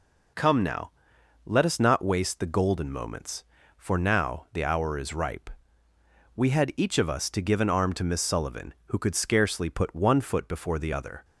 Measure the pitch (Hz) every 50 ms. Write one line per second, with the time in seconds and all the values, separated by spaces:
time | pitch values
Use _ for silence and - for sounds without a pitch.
0 | _ _ _ _ _ _ _ - - 156 151 127 98 78 - 50 50 - _ _
1 | _ _ _ _ _ _ _ _ _ - 104 127 147 170 - - 113 117 127 -
2 | - 95 95 90 92 - - _ - 82 80 98 92 95 98 85 78 69 67 64
3 | 58 57 55 - - - - - _ _ _ _ _ _ _ _ - - 95 87
4 | 87 98 107 101 76 64 64 76 - _ - 82 73 71 82 82 80 78 76 71
5 | 67 - 76 80 82 67 50 50 _ - - - _ _ _ _ _ _ _ _
6 | _ _ _ _ _ _ _ - 127 131 135 156 143 - - - 190 190 - -
7 | 101 78 67 64 - - - 107 90 95 104 101 110 101 90 92 92 92 90 -
8 | 92 87 87 82 - - 98 85 76 67 58 57 - - - _ _ - - 98
9 | - 104 85 - - - 117 110 107 95 - - 87 82 - - 98 - - 80
10 | 92 110 131 139 123 - - 80 - _ 85 - - 87 82 78 76 80 71 71
11 | 67 - - - _ _ _ _